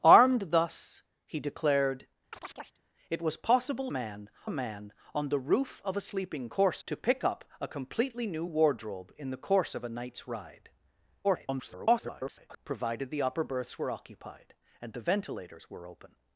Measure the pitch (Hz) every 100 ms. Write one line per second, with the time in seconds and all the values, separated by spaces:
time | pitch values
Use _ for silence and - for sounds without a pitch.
0 | 160 196 254 254 180 165 170 - - -
1 | _ _ _ 156 139 - 151 139 135 131
2 | - _ _ - - - - _ _ _
3 | _ 160 165 147 - 247 240 262 262 139
4 | 113 104 104 _ - 156 120 104 104 _
5 | - 147 147 139 131 220 269 - 202 185
6 | - 196 190 151 120 - 196 - - 156
7 | - 269 135 101 - - 139 147 131 -
8 | 262 240 226 160 175 156 156 120 110 95
9 | 92 - 135 131 - 196 - 123 117 117
10 | 123 - - 110 82 - - _ _ _
11 | _ _ 202 185 - 135 - 185 208 233
12 | - - 127 - - - - 117 117 117
13 | 131 147 131 165 143 127 123 - 139 110
14 | - 104 104 76 - - _ _ 117 120
15 | 110 202 - 110 90 82 - 95 87 87
16 | - _ _